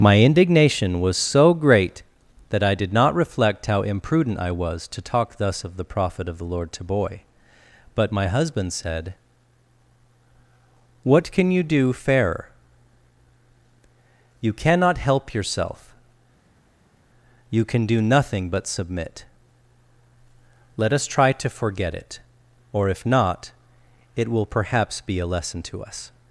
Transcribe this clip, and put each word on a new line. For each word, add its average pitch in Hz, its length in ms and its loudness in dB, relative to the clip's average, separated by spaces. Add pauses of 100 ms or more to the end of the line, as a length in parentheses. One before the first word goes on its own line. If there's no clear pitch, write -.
My 101 160 6
indignation 151 800 4
was 92 160 0
so 156 380 4
great 135 480 2 (480)
that 101 140 0
I 101 100 2
did 98 180 -4
not 123 220 4
reflect 117 540 -2
how 101 160 0
imprudent 104 560 -2
I 90 100 -4
was 85 380 -6
to - 120 -12
talk - 380 -4
thus 101 260 -4
of 92 140 -14
the 92 60 -8
Prophet 90 440 -4
of 82 120 -10
the 85 40 -10
Lord; 85 300 -6
to - 100 -14
boy 92 380 -4 (720)
but 107 180 0
my 101 140 -2
husband 104 480 -2
said:" 82 400 -8 (1900)
What 147 280 2
can 185 200 2
you 180 100 2
do 147 320 2
fairer 123 560 0 (1900)
You 110 140 -2
cannot 175 440 2
help - 380 -2
yourself. - 600 -6 (1600)
You 110 140 0
can 117 200 -2
do 113 160 2
nothing 110 480 0
but 92 200 -4
submit. 87 560 -8 (1500)
Let 110 160 0
us 143 140 -2
try 135 240 4
to - 180 -4
forget 98 460 -4
it; - 260 -16 (500)
or, 101 160 0
if 95 160 -4
not, 117 480 0 (640)
it 113 140 -2
will 113 160 0
perhaps 110 560 -2
be 95 160 -6
a 87 80 -2
lesson 87 380 -6
to - 180 -12
us." - 300 -18 (200)